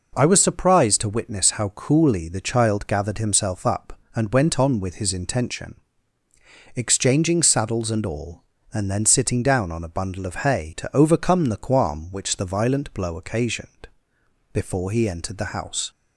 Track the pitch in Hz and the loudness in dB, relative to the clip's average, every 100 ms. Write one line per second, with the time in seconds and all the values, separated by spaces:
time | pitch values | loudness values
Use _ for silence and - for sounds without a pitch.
0 | _ - 147 190 - - 185 185 117 - | _ 2 4 6 4 2 4 4 4 2
1 | 110 113 - 101 - - 104 - - 151 | 0 -4 -6 0 0 0 -4 -4 2 4
2 | 160 95 80 92 - 123 117 104 - 101 | 6 2 -4 -6 -2 2 2 2 -2 -2
3 | 101 98 110 101 101 90 123 101 - - | -2 -2 0 0 0 -2 -2 -2 -8 -20
4 | _ - 110 127 160 - 135 117 92 - | _ -4 0 2 2 2 2 2 -4 -4
5 | 101 92 90 127 123 - 82 - _ _ | -4 -4 -4 -4 -4 -6 -12 -18 _ _
6 | _ _ _ _ _ - - - 117 - | _ _ _ _ _ -20 -12 -8 -2 2
7 | 131 139 165 170 - - 110 117 110 110 | 4 2 2 2 4 2 0 -2 -2 -2
8 | 107 76 80 87 _ _ _ 110 98 101 | -2 -6 -10 -14 _ _ _ -4 -2 0
9 | 107 - 120 123 120 135 92 82 82 95 | 2 2 2 0 2 2 0 -6 -6 -6
10 | 95 92 92 - 139 113 78 - - 127 | -6 -6 -8 -2 0 -2 -4 -10 -2 4
11 | 156 165 - 185 139 101 - 131 90 76 | 4 4 4 2 2 -2 0 2 2 -2
12 | 82 98 - - 95 95 120 139 - - | -8 -8 -6 -6 -4 0 0 -2 -4 -6
13 | 90 82 - 113 120 - - _ - _ | -6 -6 -6 -2 -2 -4 -10 _ -20 _
14 | _ _ _ _ _ 107 - 95 92 113 | _ _ _ _ _ -6 -4 -4 -2 0
15 | 110 85 - 98 104 101 92 - - _ | 0 -2 -10 -8 -6 -6 -8 -8 -8 _
16 | _ | _